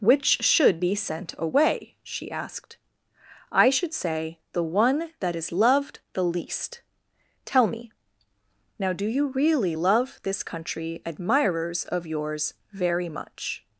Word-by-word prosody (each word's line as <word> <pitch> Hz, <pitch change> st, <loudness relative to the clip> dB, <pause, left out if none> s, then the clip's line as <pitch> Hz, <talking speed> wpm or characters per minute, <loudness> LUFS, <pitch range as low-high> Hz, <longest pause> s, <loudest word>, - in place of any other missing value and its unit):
"Which 260 Hz, +6 st, +4 dB
should 185 Hz, -, +5 dB
be 180 Hz, +3 st, +1 dB
sent 190 Hz, -4 st, +1 dB
away?" 275 Hz, -, +1 dB
she -, -, -7 dB
asked. -, -, -7 dB, 0.7 s
"I -, -, +6 dB
should 315 Hz, +5 st, +1 dB
say 160 Hz, -, -1 dB
the 175 Hz, -, 0 dB
one 250 Hz, -, +1 dB
that 175 Hz, -3 st, -2 dB
is 165 Hz, +1 st, -2 dB
loved 255 Hz, +9 st, +3 dB, 0.2 s
the 185 Hz, -, 0 dB
least. 175 Hz, -, -2 dB, 0.6 s
Tell 255 Hz, -4 st, +4 dB
me, 230 Hz, 0 st, -7 dB, 0.9 s
now, 190 Hz, -2 st, 0 dB
do 200 Hz, -, -4 dB
you 270 Hz, +7 st, +1 dB
really 265 Hz, -, +1 dB
love 205 Hz, +11 st, +1 dB
this 195 Hz, 0 st, -1 dB
country 165 Hz, 0 st, -6 dB
admirers 170 Hz, -, 0 dB
of 175 Hz, -1 st, -4 dB
yours 150 Hz, -1 st, -2 dB, 0.2 s
very 175 Hz, -2 st, -1 dB
much?" 155 Hz, -, -7 dB
185 Hz, 135 wpm, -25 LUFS, 165-255 Hz, 0.9 s, I